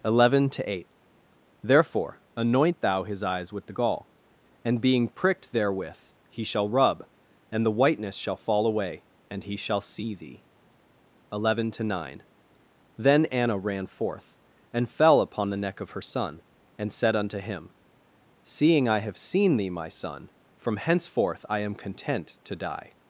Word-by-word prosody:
Eleven 120 +5 +6
to 135 - -5
eight 95 -4 -5 0.7
Therefore - - +3
anoint 130 +9 +3
thou 95 0 +2
his 100 -2 -7
eyes 90 -1 -3
with 100 -2 -9
the - - -13
gall, - - -1 0.5
and 120 0 +1
being 125 -2 +4
pricked 190 0 0
therewith, 100 -5 -1 0.3
he 115 -2 -7
shall 105 -1 0
rub, 130 +4 +3 0.5
and 110 +1 0
the 110 - +4
whiteness 110 -4 +2
shall 95 -2 -4
fall 105 +1 +1
away, 110 -5 -1 0.3
and 100 -1 -8
he 100 0 -6
shall 100 0 -1
see 105 +2 -6
thee. 90 - -17 0.9
Eleven 110 +2 +1
to 110 - -6
nine 90 -10 -5 0.7
Then 140 +7 +6
Anna 120 -7 0
ran 95 -1 -4
forth, - - -7 0.3
and 120 0 0
fell 160 +6 +7
upon 100 -1 -2
the 100 - -3
neck 100 -1 -5
of - - -9
her - - -8
son, - - -5 0.4
and 105 -1 -4
said 110 0 +2
unto 105 -1 -2
him, 100 - -8 0.7
Seeing 150 -6 +4
I 110 - +4
have 105 -1 -6
seen 190 -1 +3
thee, 100 -4 -1
my 85 -2 -7
son, - - -10 0.3
from 115 -3 -2
henceforth 170 - 0
I 105 0 0
am 105 0 -3
content 100 -1 -6
to - - -8
die. - - -8
110 Hz, 160 wpm, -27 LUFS, 100-120 Hz, 0.9 s, fell